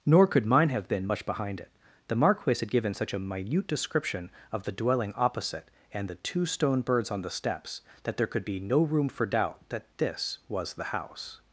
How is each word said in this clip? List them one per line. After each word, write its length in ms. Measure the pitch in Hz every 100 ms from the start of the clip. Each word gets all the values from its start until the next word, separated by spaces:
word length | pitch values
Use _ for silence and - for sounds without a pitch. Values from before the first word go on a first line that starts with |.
Nor 220 | - 165 190
could 180 | 143
mine 240 | 107 131 160
have 180 | 123 98
been 200 | 98
much 200 | 95 104
behind 340 | - 95 101 98
it. 120 | - _ - _ -
The 80 |
Marquis 440 | 113 160 202 - 120
had 120 | 107
given 220 | 123 107
such 200 | 101 -
a 60 | 101
minute 480 | 95 95 98 165 196
description 640 | 151 - 156 - 92 87 - -
of 120 | 107
the 80 | 101
dwelling 420 | 98 117 127 101
opposite 540 | 117 123 - - 80 - _ _
and 180 | 104 101
the 60 |
two 300 | 87 - 175
stone 360 | 175 - 143 131
birds 300 | 123 123 110
on 100 | 98
the 100 | 90
steps, 500 | - 120 87 - - - -
that 140 | - -
there 100 | 110
could 180 | 113
be 140 | 98 95
no 220 | 98 139
room 280 | 156 151 139
for 160 | -
doubt 340 | 107 113 90 - -
that 160 | 113 - -
this 420 | 131 80 - - -
was 280 | 101 82
the 100 | -
house. 560 | 80 95 76 - - - _